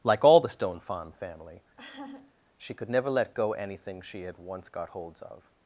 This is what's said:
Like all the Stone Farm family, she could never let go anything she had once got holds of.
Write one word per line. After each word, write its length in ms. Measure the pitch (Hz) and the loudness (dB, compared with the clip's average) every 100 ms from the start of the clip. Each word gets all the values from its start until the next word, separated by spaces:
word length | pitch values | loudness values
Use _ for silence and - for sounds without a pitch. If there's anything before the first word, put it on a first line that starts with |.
Like 220 | 117 107 | 4 6
all 140 | 143 165 | 10 10
the 100 | 135 | 6
Stone 300 | - 98 87 | -4 -4 -6
Farm 320 | - 92 80 | -8 -8 -8
family, 500 | - 92 80 82 90 _ - 254 277 277 277 - _ _ _ | -12 -12 -12 -16 -20 _ -20 -20 -16 -16 -18 -20 _ _ _
she 160 | - | -16
could 160 | 120 113 | -12 0
never 200 | 127 135 | 0 2
let 260 | 131 113 - | -2 -2 -2
go 180 | 107 | -2
anything 480 | 107 101 98 - 92 | -2 -8 -10 -12 -14
she 220 | 92 101 | -12 -12
had 140 | 90 90 | -12 -12
once 320 | 87 92 92 | -12 -12 -10
got 200 | 87 85 | -12 -10
holds 320 | 92 85 80 | -12 -14 -16
of. 300 | - - _ _ | -20 -20 _ _